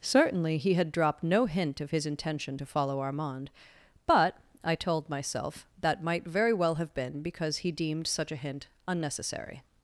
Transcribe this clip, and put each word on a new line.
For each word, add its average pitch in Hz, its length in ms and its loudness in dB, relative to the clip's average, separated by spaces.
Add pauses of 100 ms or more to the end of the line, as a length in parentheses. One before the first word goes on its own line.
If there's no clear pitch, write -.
Certainly 175 560 4
he 180 160 2
had 170 180 2
dropped 156 320 2
no 190 220 4
hint 160 340 -2
of 143 120 -6
his 151 140 0
intention 147 520 -4
to 135 100 -8
follow 139 340 0
Armand; 139 500 -4 (560)
but, 190 300 6 (280)
I 165 120 2
told 160 340 -2
myself, 143 560 -6 (160)
that 156 200 2
might 170 240 -2
very 208 280 2
well 165 220 2
have 160 180 -4
been 143 280 -4
because 156 360 -4
he 180 140 -2
deemed 156 360 -2
such - 240 -2
a 156 40 -4
hint 139 320 -8 (200)
unnecessary. - 760 -4 (200)